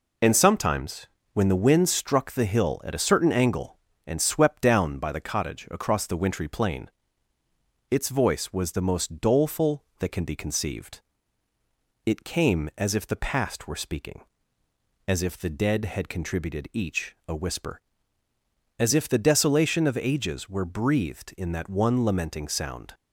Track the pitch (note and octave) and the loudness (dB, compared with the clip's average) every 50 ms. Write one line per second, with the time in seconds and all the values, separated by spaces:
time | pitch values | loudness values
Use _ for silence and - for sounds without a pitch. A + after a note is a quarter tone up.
0 | _ _ _ _ - - D#3+ - - G3 G#3+ - - F#2 C#2+ C#2 C2+ D2+ - - | _ _ _ _ 4 4 6 8 6 6 4 4 0 -2 0 -2 -4 -8 -12 -14
1 | - _ _ _ _ _ _ G#2 G2 F#2+ F#2 F#2 G2 C3 D3+ E3+ F3+ E3+ - - | -18 _ _ _ _ _ _ 2 4 4 4 4 6 6 6 6 4 2 0 -2
2 | - - C#3+ C3 - - - C3 A#2 F#2+ F#2+ A#2 G2 D#2 C2+ - - - D#2 E2 | -2 0 0 0 0 -2 -2 -2 -2 2 2 2 2 2 -2 -4 -8 -8 -6 -4
3 | - - G3+ - E3 D#3+ G2+ A#2+ B2+ B2 E2+ C#2 C2 - - _ _ _ _ _ | 2 2 2 4 4 4 4 4 2 2 2 0 -6 -8 -14 _ _ _ _ _
4 | _ - D#2+ D#2+ - - - - D3+ D3+ - _ - B2 A#2 G#2 F2+ D#2 C#2 C2+ | _ -8 -4 -2 -2 -2 4 4 4 4 4 _ 4 4 4 4 2 0 -2 -4
5 | D#2+ D#2 D2 D#2 _ - - G#2+ F2 C#2+ - - - - - - - - G#2+ G2+ | -6 -6 -6 -6 _ -4 -4 -4 -4 -4 -8 -12 -14 -14 -12 -8 -2 -2 0 -2
6 | - - F#2 E2 F#2 F#2+ - - E2 D2+ - - A#2 G2 D2 B1 A1+ - _ _ | 0 -4 -2 0 0 -2 -2 -2 -8 -8 -2 -2 -2 -2 -2 -6 -10 -14 _ _
7 | _ _ _ _ _ _ _ _ _ _ _ _ _ _ _ _ _ _ C3 C3+ | _ _ _ _ _ _ _ _ _ _ _ _ _ _ _ _ _ _ -2 0
8 | - - B2+ C#3 B2+ G2+ D2 - - - - F#2 F#2 - - G2 F#2 F#2 F2+ F2 | 0 -2 0 2 4 4 2 0 -6 -6 -2 -2 -4 -2 -2 -2 0 0 0 0
9 | - - D#2+ D#2+ - A2 A#2+ C#3 D#3 D3+ - - D#3+ D3+ D3+ C#3+ _ _ _ _ | -2 -6 -8 -2 2 4 4 4 4 2 0 -2 0 0 0 -4 _ _ _ _
10 | F#2 F2 - F#2 E2+ D#2 D#2 - - D2+ - - - D2+ B1+ G#1+ - - - - | -6 -4 -2 -4 -4 -4 -6 -6 -6 -4 -4 -4 -4 -4 -6 -8 -12 -16 -20 -20
11 | _ _ _ _ _ _ _ _ _ _ _ _ _ _ _ _ _ _ _ _ | _ _ _ _ _ _ _ _ _ _ _ _ _ _ _ _ _ _ _ _
12 | _ A2+ - - _ - - - E3+ C3+ F#2 D#2+ D2+ D2+ _ - G2+ G2+ G2 G#2+ | _ -2 -2 -2 _ -6 0 2 4 4 4 2 0 -4 _ -4 -2 0 0 -2
13 | - - G#2 - - - - C3+ G#2+ - - - - - D2 - - _ E2 D2 | -2 -4 -4 -4 -2 -2 -2 -2 -2 -4 -8 -14 -10 -10 -10 -10 -8 _ -8 -8
14 | - - - - - _ _ _ _ _ _ _ _ _ _ _ _ _ _ _ | -8 -12 -16 -16 -20 _ _ _ _ _ _ _ _ _ _ _ _ _ _ _
15 | _ - F#2+ E2+ F#2 F2+ - - - F2 D2+ - G#2+ G#2 G#2+ A2 G#2+ F2+ - G2+ | _ -2 0 0 0 -4 -4 -4 -6 -6 -2 0 0 0 0 0 -2 -4 -6 -6
16 | F2 - - F2+ D#2+ - - F2+ D#2+ E2+ D2 D2 C#2+ - - A2+ F#2+ D2+ - - | -6 -4 -6 -8 -4 -2 -4 -4 -4 -4 -6 -8 -10 -6 -6 -4 -4 -4 -6 -8
17 | - - _ _ _ - E2 D#2 E2+ E2+ - - - - - - _ _ _ _ | -8 -8 _ _ _ -8 -6 -4 -4 -4 -6 -6 -8 -12 -12 -14 _ _ _ _
18 | _ _ _ _ _ _ _ _ _ _ _ _ _ _ _ - A#2 A#2 C#3+ D#3 | _ _ _ _ _ _ _ _ _ _ _ _ _ _ _ -2 0 2 2 0
19 | - - C3 A#2 G2+ D3+ D3 - - D#3 C#3 D3+ D#3+ D#3 - E3+ D#3+ D3 A#2 A#2+ | 2 2 -2 2 4 4 4 4 4 4 4 4 2 2 2 0 0 0 0 0
20 | - B2+ C#3+ C#3+ A2 F2+ C#2+ B1 - - F#2+ G2 F#2+ E2+ F2 G#2 A2 C3+ D3+ C#3+ | -2 0 -2 0 -2 -4 -4 -6 -10 -6 -4 -4 -4 -4 -4 0 0 2 2 2
21 | F2+ C#2+ B1 - - - - - F#2 E2+ E2+ E2 - - G2 F#2+ G#2+ A#2 B2 B2+ | 0 -2 -6 -12 -18 -20 -10 -6 -4 -4 -4 -4 -6 -4 0 2 2 4 4 2
22 | A#2+ A2 F#2+ F2+ E2+ D#2 - D#2+ D2 D2 - - D#2 C#2 B1+ A#1+ A1+ - - _ | 2 2 2 0 -2 -4 -6 -8 -8 -6 -4 -6 -6 -6 -8 -12 -14 -18 -20 _
23 | _ _ | _ _